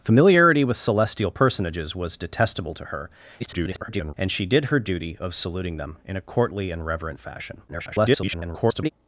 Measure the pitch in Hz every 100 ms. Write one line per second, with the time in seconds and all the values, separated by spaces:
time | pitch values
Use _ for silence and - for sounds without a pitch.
0 | - 117 185 175 170 147 131 117 - 104
1 | 110 - 98 - 131 - 90 85 78 90
2 | 87 - 87 - - - 80 82 - 71
3 | 76 _ - - - - 82 - - 101
4 | 76 73 92 - 92 135 139 143 98 90
5 | 82 80 92 - 90 90 90 78 73 80
6 | - 95 - - 120 98 95 85 82 82
7 | 80 71 - 69 - - _ 80 - 104
8 | 107 135 95 82 85 82 113 110 151 _